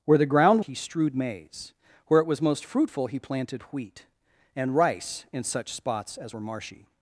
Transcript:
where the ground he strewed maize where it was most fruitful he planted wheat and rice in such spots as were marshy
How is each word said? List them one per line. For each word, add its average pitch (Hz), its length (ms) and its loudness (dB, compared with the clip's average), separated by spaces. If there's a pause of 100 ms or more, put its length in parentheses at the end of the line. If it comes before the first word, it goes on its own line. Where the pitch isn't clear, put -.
where 151 120 6
the 147 80 6
ground 165 380 6
he 147 160 -6
strewed 151 400 -2
maize 113 580 -6 (340)
where 156 140 6
it 160 60 -2
was 147 140 -2
most 151 240 0
fruitful 151 420 -2
he 131 120 -6
planted 131 440 -6 (100)
wheat 123 340 -10 (480)
and 131 200 -2
rice 147 580 0
in 127 100 -6
such - 300 -6
spots - 440 -8
as 117 180 -14
were 113 80 -12
marshy 107 480 -12 (140)